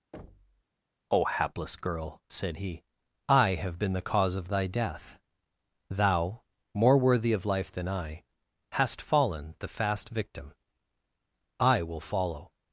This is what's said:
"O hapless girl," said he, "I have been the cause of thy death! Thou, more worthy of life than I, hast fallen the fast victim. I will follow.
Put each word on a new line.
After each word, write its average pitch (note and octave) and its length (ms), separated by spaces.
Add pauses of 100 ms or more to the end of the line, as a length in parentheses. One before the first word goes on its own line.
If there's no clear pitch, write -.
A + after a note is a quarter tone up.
(1080)
"O F#2 140
hapless D#2 520
girl," E2 520
said E2 300
he, F#2 240 (460)
"I A#2+ 260
have F2+ 240
been F#2+ 160
the F#2 80
cause F#2+ 340
of F2+ 120
thy G2 180
death! F#2 520 (720)
Thou, F#2+ 540 (320)
more A#2+ 240
worthy B2 340
of G2+ 140
life F#2+ 260
than F2+ 160
I, E2 360 (480)
hast - 280
fallen E2 600
the F#2 80
fast G#2 420
victim. G2+ 440 (1040)
I A#2+ 240
will E2 180
follow. F2+ 520 (200)